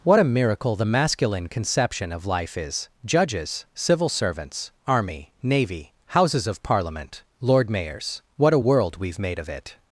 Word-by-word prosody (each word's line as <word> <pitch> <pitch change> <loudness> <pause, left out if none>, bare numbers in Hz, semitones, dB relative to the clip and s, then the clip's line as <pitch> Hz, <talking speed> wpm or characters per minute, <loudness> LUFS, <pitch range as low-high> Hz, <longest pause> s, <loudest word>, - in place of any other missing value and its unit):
What 195 +5 +8
a 220 - +8
miracle 120 -3 +1
the 115 - 0
masculine 120 - +1
conception 85 +2 -1
of 85 +3 -10
life 90 -4 -3
is, - - -4 0.2
judges, - - 0
civil 170 -2 +2
servants, - - -3
army, 95 - -1
navy, 125 - -1 0.2
Houses - - +4
of - - -5
Parliament, 80 -4 -3 0.2
lord 130 -1 +4
mayors, 90 -8 -5 0.2
what 155 +2 +6
a 150 - +6
world 120 - +3
we've 90 -3 -6
made 90 -4 -4
of 85 - -8
it! - - -11
110 Hz, 155 wpm, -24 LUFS, 85-130 Hz, 0.2 s, What